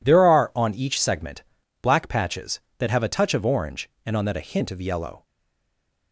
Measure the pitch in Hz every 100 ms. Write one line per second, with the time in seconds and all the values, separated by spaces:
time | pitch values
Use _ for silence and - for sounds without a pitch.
0 | 139 170 180 156 120 123 113 101 135 -
1 | - 87 78 71 _ _ _ _ 120 151
2 | - 117 90 - 53 - _ _ 120 120
3 | 113 - 202 127 104 135 78 67 - _
4 | - 107 104 82 - 196 - 90 92 87
5 | 80 50 _ _ _ _ _ _ _ _
6 | _